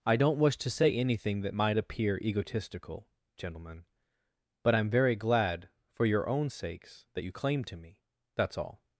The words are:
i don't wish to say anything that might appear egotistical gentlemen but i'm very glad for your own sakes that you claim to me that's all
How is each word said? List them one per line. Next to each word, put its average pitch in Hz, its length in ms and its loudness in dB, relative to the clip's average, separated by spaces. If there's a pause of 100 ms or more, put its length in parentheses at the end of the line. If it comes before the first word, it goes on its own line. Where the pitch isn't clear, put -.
i 117 100 4
don't 139 240 4
wish 147 180 4
to - 120 -6
say 156 260 2
anything 110 460 0
that 98 120 -4
might 107 260 2
appear 107 420 0
egotistical 101 880 -4 (280)
gentlemen 85 480 -12 (760)
but 117 120 4
i'm 107 140 2
very 123 280 2
glad 104 520 0 (240)
for 117 140 2
your 104 220 2
own 143 200 -2
sakes - 640 -12
that 87 100 -6
you 92 100 -8
claim 139 320 -2
to 92 140 -12
me 82 240 -20 (340)
that's - 220 -2
all 85 240 -8 (180)